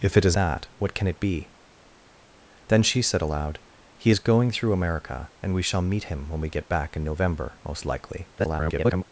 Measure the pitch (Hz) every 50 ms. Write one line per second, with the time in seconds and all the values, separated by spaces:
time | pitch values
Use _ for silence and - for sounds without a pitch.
0 | - 98 - 104 95 95 85 101 95 82 69 - - - - - 101 92 - -
1 | 101 92 82 - - 101 90 76 - - - - - - - - - - - -
2 | - - - - - - - - - - - - - - 113 110 110 - - 127
3 | 120 - - 90 80 76 76 76 76 76 76 - - - - - - - - -
4 | - 117 110 - - - 113 117 123 123 110 - - 110 101 92 90 85 82 76
5 | - - 64 65 71 - - - - 95 92 92 90 - - 92 90 92 98 104
6 | - - 85 71 69 76 78 80 78 78 - 76 - _ 90 80 71 73 - 80
7 | 78 76 78 85 95 90 82 71 65 - - - - 76 73 - - - 64 64
8 | - - - - - - - - - 80 80 78 76 82 - 73 - 120 - 92
9 | - _